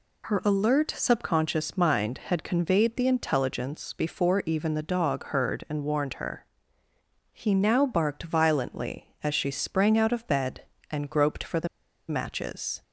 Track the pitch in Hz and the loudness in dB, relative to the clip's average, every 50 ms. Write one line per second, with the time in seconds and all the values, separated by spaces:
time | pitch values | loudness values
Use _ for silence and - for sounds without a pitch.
0 | _ _ _ _ - - 214 190 - 214 202 196 196 226 262 294 311 - - - | _ _ _ _ -4 -2 -2 0 2 2 2 4 4 4 4 4 2 0 -4 -4
1 | - - 240 226 - - 170 160 160 - - 156 - - - 185 180 165 139 110 | 2 2 2 2 2 0 0 0 2 0 -2 -2 -4 -4 -2 0 2 2 2 2
2 | 104 107 139 - - - 180 165 - - 180 170 175 - 185 196 220 233 - - | 0 -2 -4 -6 -2 -2 -2 -2 -2 -2 0 0 2 4 4 4 4 2 0 0
3 | 247 262 262 254 - - - 139 135 131 - - 123 135 151 - - - - - | 2 2 2 0 0 0 2 2 2 0 -2 -4 -6 -6 -6 -10 -12 -14 -4 -4
4 | 160 165 - - 180 175 185 202 - - 160 156 156 160 151 151 156 - 180 185 | -4 -4 0 2 2 2 2 2 0 0 -2 0 0 -2 -2 -2 -2 -2 -2 0
5 | 175 143 135 135 - - - 139 127 113 143 - - _ 151 151 143 147 151 147 | 0 0 0 -2 -4 -4 -2 0 0 0 -2 -4 -6 _ -6 -4 -2 -2 -2 -2
6 | 143 139 - - - - - - - _ _ _ _ _ _ _ _ _ _ _ | -2 -4 -6 -6 -8 -8 -8 -10 -14 _ _ _ _ _ _ _ _ _ _ _
7 | _ _ _ _ _ _ _ - - 220 196 190 190 214 233 262 285 269 220 175 | _ _ _ _ _ _ _ -4 0 2 2 4 4 4 4 2 2 2 2 0
8 | 156 147 139 _ - 160 170 160 160 160 156 143 123 - - - 127 - - - | 0 0 -2 _ -8 -2 2 2 4 4 2 2 -2 -4 -6 -6 -6 -6 -6 -10
9 | - _ _ _ - 151 143 - - 143 - - - - - 190 196 214 220 226 | -14 _ _ _ -6 -4 -4 -2 -4 -4 -4 -6 -8 -2 0 2 4 4 4 4
10 | 220 220 240 226 - - 147 139 131 131 - - - _ _ _ _ _ - 147 | 2 2 0 -2 -2 -2 0 0 0 -4 -6 -8 -18 _ _ _ _ _ -4 -4
11 | 147 139 - 151 147 151 - - - - - 165 156 170 _ _ _ _ _ _ | -4 0 2 4 4 4 2 -4 -8 -4 -4 -2 -2 -4 _ _ _ _ _ _
12 | _ - 151 131 117 110 - - - - - - - - - - _ _ | _ -4 -4 -2 -2 -4 -6 -6 -6 -6 -6 -6 -8 -8 -8 -10 _ _